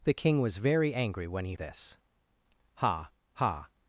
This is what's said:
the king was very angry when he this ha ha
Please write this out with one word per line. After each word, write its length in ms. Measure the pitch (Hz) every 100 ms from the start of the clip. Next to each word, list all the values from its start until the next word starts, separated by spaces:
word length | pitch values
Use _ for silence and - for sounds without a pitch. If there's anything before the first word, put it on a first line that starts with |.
the 100 | -
king 280 | 139 160 151
was 160 | 120 90
very 360 | 127 160 151
angry 340 | 123 117 98 87
when 180 | 92
he 80 | 92 92
this 400 | 82 - - - _ _ _ _ _ _ _ -
ha 340 | 120 82 78 _ _
ha 360 | - 120 78 - _